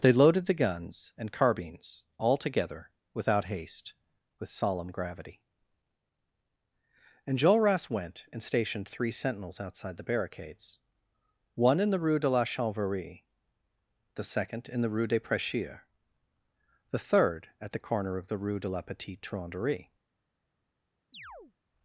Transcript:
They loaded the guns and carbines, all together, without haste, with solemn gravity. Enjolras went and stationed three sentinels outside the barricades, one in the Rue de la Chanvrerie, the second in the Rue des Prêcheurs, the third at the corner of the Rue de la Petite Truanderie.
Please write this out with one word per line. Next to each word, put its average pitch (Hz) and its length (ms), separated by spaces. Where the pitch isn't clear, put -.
They 127 120
loaded 165 340
the 185 80
guns 90 600
and 110 160
carbines, - 720
all 117 180
together, 90 560
without 104 320
haste, 87 480
with 101 80
solemn 90 440
gravity. 87 520
Enjolras 185 640
went 90 420
and 110 100
stationed 110 460
three 117 240
sentinels 101 480
outside 92 380
the 90 120
barricades, 90 680
one 131 280
in 208 80
the 190 100
Rue 156 180
de 143 120
la 123 160
Chanvrerie, 98 800
the 104 100
second - 460
in 123 100
the 117 100
Rue 110 180
des 113 120
Prêcheurs, 101 600
the - 140
third 95 440
at 104 140
the - 120
corner 95 300
of 90 120
the 107 100
Rue 101 220
de 95 100
la 92 100
Petite - 420
Truanderie. 92 680